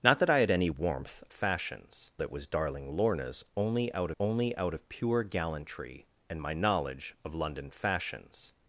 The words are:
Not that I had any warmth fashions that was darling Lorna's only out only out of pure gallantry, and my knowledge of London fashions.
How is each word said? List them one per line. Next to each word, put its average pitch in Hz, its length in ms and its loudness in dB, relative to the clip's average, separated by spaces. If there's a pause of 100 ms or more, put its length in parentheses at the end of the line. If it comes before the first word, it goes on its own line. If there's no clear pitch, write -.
Not 127 160 8
that 165 100 6
I 147 100 6
had 107 120 4
any 90 180 4
warmth 78 600 -2
fashions - 880 -4
that 76 140 -4
was 71 160 -8
darling 71 480 -2
Lorna's 85 480 0 (140)
only 113 360 0
out 87 280 -2
only 117 360 2
out 87 180 0
of - 160 -10
pure 117 340 2
gallantry, 78 840 -6 (220)
and 80 120 -6
my 73 120 -4
knowledge 80 720 0
of 76 100 -10
London 71 380 -4
fashions. - 840 -4 (160)